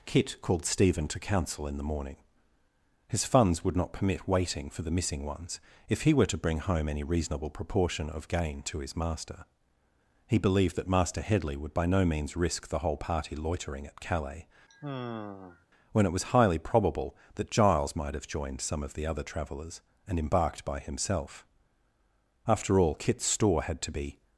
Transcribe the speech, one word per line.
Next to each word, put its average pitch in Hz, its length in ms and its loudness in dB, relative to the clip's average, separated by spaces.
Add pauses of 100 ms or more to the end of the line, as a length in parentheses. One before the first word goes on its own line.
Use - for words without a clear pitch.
Kit - 360 0
called 85 240 -2
Stephen 87 420 4
to - 120 -6
council 78 480 -2
in 71 100 -4
the 71 60 -6
morning. 71 340 -4 (880)
His - 180 -2
funds 98 380 6
would 87 120 0
not 87 180 0
permit 98 340 -2
waiting 90 420 0
for - 140 -10
the 80 80 -4
missing 80 340 -2
ones, 73 340 -8 (300)
if 110 140 0
he 156 100 6
were 127 140 6
to - 100 -4
bring 80 220 0
home 80 280 0
any 73 160 -2
reasonable 76 460 0
proportion 85 600 -2
of 78 180 -10
gain 78 360 -2
to - 160 -6
his 69 160 -8
master. - 500 -4 (840)
He 113 100 2
believed 95 400 4
that - 120 -4
Master 92 340 2
Headley 78 360 0
would 76 160 -10
by 85 140 2
no 95 180 4
means 78 320 0
risk 85 320 -2
the 76 100 -2
whole 78 180 -2
party - 380 -4
loitering 76 520 -6
at - 120 -20
Calais, 76 480 -6 (1400)
when 107 140 4
it 85 60 2
was - 220 -4
highly 104 240 6
probable 85 580 0 (180)
that - 160 -6
Giles 85 460 4
might 73 180 -4
have 71 140 -8
joined 67 320 -6
some 76 220 -4
of 69 120 -8
the 78 120 -4
other 76 180 -4
travellers, 78 560 -8 (260)
and 87 140 -2
embarked 78 440 0
by 69 140 -4
himself. 73 680 -6 (1000)
After 104 320 4
all, 80 160 6
Kit's - 320 -2
store 90 360 4
had - 200 -6
to - 100 -6
be 71 280 -8 (180)